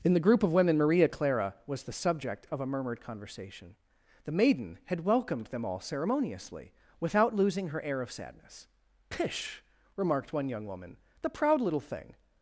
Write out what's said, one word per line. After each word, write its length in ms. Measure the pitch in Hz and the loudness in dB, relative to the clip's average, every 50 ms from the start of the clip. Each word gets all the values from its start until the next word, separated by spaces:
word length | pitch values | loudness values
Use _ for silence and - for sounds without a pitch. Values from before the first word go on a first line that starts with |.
| - | 4
In 100 | 170 180 | 4 4
the 60 | 175 | 6
group 220 | 156 196 240 - | 6 6 6 6
of 100 | 214 175 | 4 4
women 260 | 156 185 180 175 160 | 4 4 4 6 4
Maria 300 | 151 147 151 165 180 165 | 4 4 6 6 6 4
Clara 460 | 143 - - 151 143 131 113 98 101 - - _ | 4 2 0 0 0 2 2 0 -2 -4 -10 _
was 180 | - 139 127 - | -8 -8 -8 -8
the 80 | - | -10
subject 560 | 117 - - 180 170 151 131 123 104 - - - | -10 -2 0 0 0 0 -4 -6 -6 -8 -8 -8
of 120 | 156 135 | -6 -6
a 40 | 135 | -4
murmured 360 | 131 139 135 131 123 117 - | -4 -4 -4 -4 -6 -6 -8
conversation. 720 | - - 113 104 101 - - - 95 92 - - 95 87 92 _ _ _ _ _ _ _ _ _ _ | -8 -12 -12 -10 -12 -14 -12 -12 -14 -14 -14 -18 -18 -20 -20 _ _ _ _ _ _ _ _ _ _
The 80 | - | -4
maiden 480 | 151 180 226 285 233 135 110 82 85 - _ | 2 4 4 4 4 2 -2 -10 -10 -14 _
had 180 | - 180 165 160 | -6 -6 -2 0
welcomed 440 | 190 220 254 247 - 160 120 110 | 2 2 2 2 -2 -6 -6 -6
them 180 | - - 117 117 | -8 -8 -6 -4
all 160 | 101 92 92 | -4 -4 -6
ceremoniously, 920 | - - 160 139 156 202 254 294 262 165 98 92 - - 90 78 - - _ _ _ _ _ _ | -6 -6 -6 -4 -2 -2 0 0 -2 -4 -6 -10 -12 -14 -14 -14 -14 -16 _ _ _ _ _ _
without 340 | 170 165 - 208 220 240 226 | -4 0 4 4 4 4 4
losing 340 | 202 190 202 160 196 190 156 | 4 2 4 2 0 -6 -4
her 120 | 143 156 | -6 -6
air 200 | - 147 139 131 | -4 -4 -4 -4
of 120 | 123 - | -4 -6
sadness. 560 | - - 90 62 - - - - - - - _ _ _ _ _ _ _ _ _ | -8 -12 -12 -12 -14 -18 -20 -20 -20 -20 -20 _ _ _ _ _ _ _ _ _
"Pish!" 540 | - - 339 - - - - - - - _ _ _ _ _ _ _ | -4 -4 -2 -2 -2 -6 -8 -10 -12 -14 _ _ _ _ _ _ _
remarked 360 | - 196 170 147 135 123 - | -2 0 0 0 0 -2 -2
one 180 | - 147 139 135 | -4 -2 -2 -2
young 160 | 123 107 107 | -4 -6 -6
woman. 320 | 101 95 90 104 - 120 _ _ _ _ _ | -8 -10 -10 -12 -14 -16 _ _ _ _ _
"The 80 | - 320 | -6 -6
proud 300 | - - 311 294 311 277 | -2 0 2 2 4 4
little 200 | 247 196 151 147 | 2 0 0 -2
thing!" 340 | - - 123 82 - - - _ _ _ _ _ | -4 -4 -10 -10 -10 -14 -20 _ _ _ _ _